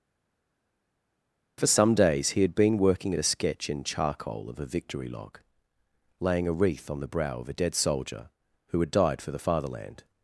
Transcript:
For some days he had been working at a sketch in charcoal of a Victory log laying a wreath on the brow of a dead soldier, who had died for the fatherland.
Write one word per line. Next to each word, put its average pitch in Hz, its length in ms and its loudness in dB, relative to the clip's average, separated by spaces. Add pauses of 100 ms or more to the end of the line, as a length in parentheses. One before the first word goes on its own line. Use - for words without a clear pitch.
(1600)
For - 80 2
some 113 260 6
days 82 360 4
he - 120 0
had 90 140 2
been 107 220 4
working 95 360 2
at 80 60 0
a 78 60 -2
sketch - 440 -2
in 71 140 -4
charcoal 64 640 -4
of 60 120 -12
a 73 80 -6
Victory 67 400 -6
log 55 320 -14 (800)
laying 90 280 2
a 85 40 0
wreath 82 360 0
on 73 120 -6
the 69 80 -6
brow 71 320 -4
of 62 100 -12
a 69 40 -8
dead 85 220 -2
soldier, 64 540 -2 (400)
who 85 120 0
had 80 100 0
died 80 320 2
for - 100 -8
the 73 60 -8
fatherland. 67 680 -4 (200)